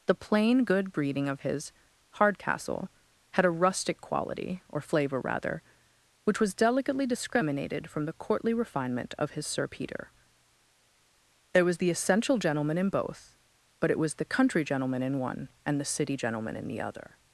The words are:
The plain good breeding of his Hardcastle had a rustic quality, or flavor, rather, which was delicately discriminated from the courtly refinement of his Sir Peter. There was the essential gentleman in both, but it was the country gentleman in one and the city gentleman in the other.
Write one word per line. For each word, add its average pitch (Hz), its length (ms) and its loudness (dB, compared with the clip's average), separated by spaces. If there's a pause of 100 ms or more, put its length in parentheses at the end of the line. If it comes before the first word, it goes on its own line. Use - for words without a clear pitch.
The 185 80 4
plain 226 480 4
good 190 280 2
breeding 139 360 -2
of 139 140 -4
his 143 300 -4 (440)
Hardcastle - 760 0 (420)
had 185 140 4
a 180 60 4
rustic 175 500 0
quality, - 680 -4
or - 140 -4
flavor, 139 400 0
rather, - 400 -4 (640)
which 208 160 2
was 208 120 0
delicately 262 520 2
discriminated 156 840 -2
from 151 160 -4
the 151 80 -6
courtly - 400 -2
refinement 131 640 -4
of 151 140 -2
his - 160 -8
Sir 139 200 -4
Peter. - 460 -10 (1400)
There 180 120 8
was 175 120 2
the 175 140 2
essential 220 460 2
gentleman 151 400 0
in 190 120 0
both, - 480 -4 (420)
but 165 120 2
it - 60 2
was 156 180 0
the 160 100 -4
country 247 380 2
gentleman 131 400 -2
in 135 160 -2
one - 320 -6 (120)
and 147 160 0
the 139 60 -4
city 143 300 -2
gentleman 113 400 -4
in 101 100 -8
the 107 160 -6
other. - 380 -10 (140)